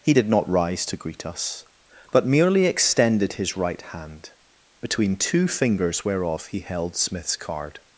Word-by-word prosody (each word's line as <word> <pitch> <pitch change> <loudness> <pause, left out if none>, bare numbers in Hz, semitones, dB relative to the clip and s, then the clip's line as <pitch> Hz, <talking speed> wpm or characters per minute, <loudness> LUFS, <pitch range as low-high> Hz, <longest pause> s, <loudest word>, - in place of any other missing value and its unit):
He 150 - +4
did 125 -7 +4
not 105 -4 +2
rise 90 0 0
to - - -5
greet 80 -1 -11
us, - - -6 0.5
but - - +4
merely 175 +8 +4
extended 110 - +3
his 95 -5 -4
right 90 -2 -3
hand, 80 -2 -15 0.5
between 95 -3 -1
two 175 - +2
fingers 100 - 0
whereof 90 -5 -3
he 100 - -7
held 85 -1 -6
Smith's - - 0
card. 75 0 -10
95 Hz, 160 wpm, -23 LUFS, 85-115 Hz, 0.5 s, He